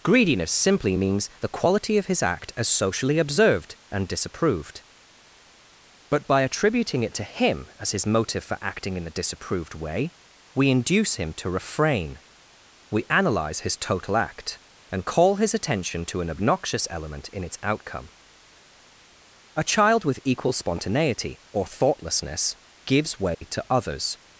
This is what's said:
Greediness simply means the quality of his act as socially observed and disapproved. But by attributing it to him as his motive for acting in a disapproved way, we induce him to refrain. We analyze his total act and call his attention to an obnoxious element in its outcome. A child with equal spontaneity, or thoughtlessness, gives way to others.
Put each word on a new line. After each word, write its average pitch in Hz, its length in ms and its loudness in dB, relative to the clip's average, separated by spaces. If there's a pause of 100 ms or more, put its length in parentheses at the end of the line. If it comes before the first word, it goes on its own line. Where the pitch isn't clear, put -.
Greediness 165 480 4
simply 147 460 2
means 95 440 0
the - 80 -4
quality 208 500 0
of 196 80 0
his 185 160 0
act 87 340 -2
as 117 120 0
socially 131 500 2
observed 151 600 2 (140)
and 98 160 0
disapproved. - 760 -2 (1300)
But 147 180 0
by 135 140 4
attributing 208 640 0
it 110 120 -4
to 107 80 -6
him 107 460 -2 (100)
as - 120 -4
his 98 140 -2
motive 110 380 2
for - 180 -6
acting 95 340 -6
in 87 120 -6
a 82 40 -10
disapproved 90 640 -4
way, 80 400 -4 (400)
we 139 160 4
induce 165 460 2
him 82 200 -4
to - 140 -6
refrain. 92 680 -2 (720)
We 107 180 0
analyze 120 520 2
his - 140 0
total 98 400 -2
act - 440 -4 (320)
and 95 140 -4
call 185 300 4
his 202 180 0
attention 95 520 -2
to 90 160 -4
an 82 80 -4
obnoxious 107 600 0
element 76 400 -10
in 98 140 -6
its 82 180 -6
outcome. - 500 -6 (1400)
A 160 80 -2
child 220 420 4
with 135 180 0
equal 131 300 0
spontaneity, 95 840 -2 (120)
or 98 140 0
thoughtlessness, - 920 -2 (280)
gives 147 340 2
way 87 280 -2
to - 240 -6
others. 85 480 -2 (220)